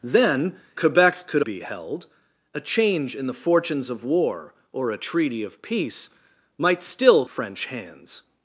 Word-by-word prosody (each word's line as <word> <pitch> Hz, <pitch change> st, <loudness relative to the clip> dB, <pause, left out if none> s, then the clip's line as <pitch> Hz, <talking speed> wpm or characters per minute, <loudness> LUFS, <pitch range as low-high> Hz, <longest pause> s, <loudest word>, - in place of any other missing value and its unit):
Then, 160 Hz, -, +2 dB, 0.2 s
Quebec 180 Hz, +2 st, +4 dB
could 150 Hz, -1 st, +1 dB
be 105 Hz, -11 st, -4 dB
held, -, -, -9 dB, 0.5 s
a 150 Hz, -, -6 dB
change 170 Hz, -, +1 dB
in 135 Hz, -, -6 dB
the 125 Hz, -, -4 dB
fortunes 165 Hz, -6 st, 0 dB
of 120 Hz, -2 st, -8 dB
war, 160 Hz, +8 st, -1 dB, 0.2 s
or 125 Hz, -3 st, -3 dB
a 105 Hz, -, -5 dB
treaty 140 Hz, -9 st, -2 dB
of 100 Hz, -, -12 dB
peace, -, -, -2 dB, 0.5 s
might 180 Hz, 0 st, +2 dB
still 250 Hz, +7 st, +6 dB
French -, -, -6 dB
hands. -, -, -12 dB
155 Hz, 150 wpm, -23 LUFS, 125-180 Hz, 0.5 s, still